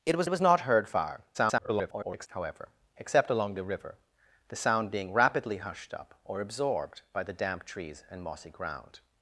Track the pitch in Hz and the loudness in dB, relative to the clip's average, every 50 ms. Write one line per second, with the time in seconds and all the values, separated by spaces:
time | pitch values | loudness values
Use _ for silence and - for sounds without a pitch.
0 | _ 156 165 165 180 170 190 170 190 180 175 - - 131 120 107 101 - - 95 | _ 0 2 2 2 0 2 4 6 6 6 6 6 4 4 4 4 4 0 0
1 | 80 76 69 - - _ _ - 117 110 117 117 - - 110 104 95 - - 104 | 0 0 -6 -10 -14 _ _ 2 4 4 4 2 2 0 0 0 0 -2 -6 -8
2 | 101 90 - - - _ - 95 87 78 - - - - _ _ _ _ _ - | -6 -6 -8 -8 -10 _ -6 -6 -6 -6 -6 -10 -18 -18 _ _ _ _ _ -16
3 | - - - 147 135 - 127 110 104 101 98 95 92 95 98 85 - 71 - _ | -8 4 4 4 4 4 0 0 0 -2 -2 -6 -4 -4 -6 -6 -6 -14 -16 _
4 | _ _ _ _ _ _ _ _ _ _ - - - 123 113 113 110 101 104 101 | _ _ _ _ _ _ _ _ _ _ -12 -2 2 2 4 4 2 0 -4 -4
5 | 95 92 95 117 120 135 - 147 - 113 104 92 87 95 - - - - - - | -6 0 4 6 6 6 4 0 -4 -4 -6 -6 -6 -10 -10 -12 -12 -12 -12 -12
6 | - _ - _ _ - 101 98 101 104 117 127 143 139 117 80 73 73 - - | -12 _ -20 _ _ -8 -6 -6 -6 -6 -4 -4 -2 0 0 -2 -4 -6 -12 -20
7 | _ _ _ 101 95 101 92 - 104 95 92 90 - - - 101 85 78 73 - | _ _ _ -6 -6 -6 -4 -4 -4 -4 -4 -6 -8 -12 -10 -10 -10 -10 -12 -14
8 | - - 95 92 87 82 80 - - 85 - - 92 82 73 67 - - - - | -16 -14 -14 -10 -10 -10 -10 -10 -14 -18 -12 -8 -8 -8 -8 -10 -14 -18 -20 -20
9 | _ _ _ _ | _ _ _ _